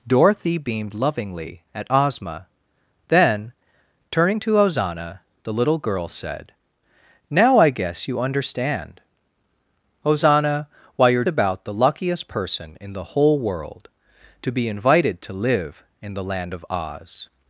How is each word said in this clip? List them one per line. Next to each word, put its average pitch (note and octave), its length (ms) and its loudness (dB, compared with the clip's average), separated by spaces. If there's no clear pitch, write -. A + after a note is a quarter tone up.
Dorothy E3+ 500 2
beamed A2 380 -6
lovingly G2+ 680 -6
at G#2 160 -8
Ozma. C3 560 -2
Then, A#2+ 440 2
turning F#3+ 300 0
to G#3+ 180 0
Ozana, F#2 640 0
the A2 100 -6
little B2+ 240 2
girl F#2+ 300 -2
said, - 460 -10
"Now A3+ 300 4
I D#3+ 100 8
guess F2+ 380 -4
you B2 120 -4
understand B2+ 840 -4
Ozana, D3 640 2
why B2+ 140 6
you're B2 180 2
about G#2 380 0
the G#2 80 -8
luckiest D3+ 540 0
person E2+ 520 -6
in G2+ 140 -12
the F#2 100 -8
whole D3 340 2
world F2+ 520 -6
to C3 100 -4
be A#2+ 180 -2
invited A2+ 520 2
to F#2+ 120 -12
live F#2+ 500 -2
in G2+ 120 -10
the F#2+ 100 -6
Land F#2 300 -6
of E2+ 160 -12
Oz." D#2+ 580 -6